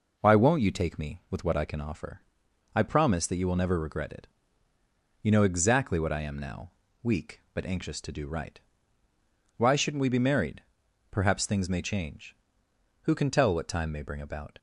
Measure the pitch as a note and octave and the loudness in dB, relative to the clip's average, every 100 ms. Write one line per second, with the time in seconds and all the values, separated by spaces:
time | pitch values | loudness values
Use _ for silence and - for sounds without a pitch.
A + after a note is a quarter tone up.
0 | _ _ G#2+ G#2+ C3 E3+ G2 - E2+ - | _ _ 6 8 6 4 0 0 -4 -4
1 | D2+ E2 _ F#2 F2 D2+ D#2+ D2+ D2+ D#2 | -10 -10 _ -4 -2 -2 -2 -6 -8 -10
2 | - - _ _ _ _ _ G#2+ G#2+ D3 | -12 -14 _ _ _ _ _ -2 2 2
3 | D#3 F2 - F2+ F#2 F2+ F2+ F2 D#2 - | 2 2 -2 -2 0 0 0 -2 -2 -8
4 | D2 - - _ _ _ _ _ _ _ | -8 -12 -20 _ _ _ _ _ _ _
5 | _ _ G#2+ G#2+ G2+ F2 F2+ C3 C3 E2+ | _ _ 4 6 4 4 2 2 2 -2
6 | D#2 D2+ D2+ C#2+ C#2 G#1+ - _ _ _ | 0 -2 -4 -8 -10 -12 -16 _ _ _
7 | A#2 F#2+ - - _ - - F#2 D#2+ D2+ | -2 -2 -2 -20 _ -8 -4 -6 -6 -10
8 | - D2 D2 D#2+ C2+ - _ _ _ _ | -10 -10 -6 -6 -8 -16 _ _ _ _
9 | _ _ _ _ _ - A#2 C#3+ - D3 | _ _ _ _ _ 0 2 4 0 0
10 | C3+ B2 B2+ C#3+ D#2 - _ _ _ _ | 0 2 2 2 0 -6 _ _ _ _
11 | _ - G2 F#2+ - G2+ F2 F2+ - G#2 | _ 0 2 0 0 -2 0 -2 -2 -6
12 | D#2 - - _ _ _ _ _ _ _ | -6 -10 -20 _ _ _ _ _ _ _
13 | - D#3 C#3+ D3 B2 E2 - E2+ D#2+ D2+ | -4 0 0 2 2 2 -2 -4 -4 -6
14 | C#2+ D2 C#2+ D2+ D2 - | -8 -10 -10 -10 -12 -16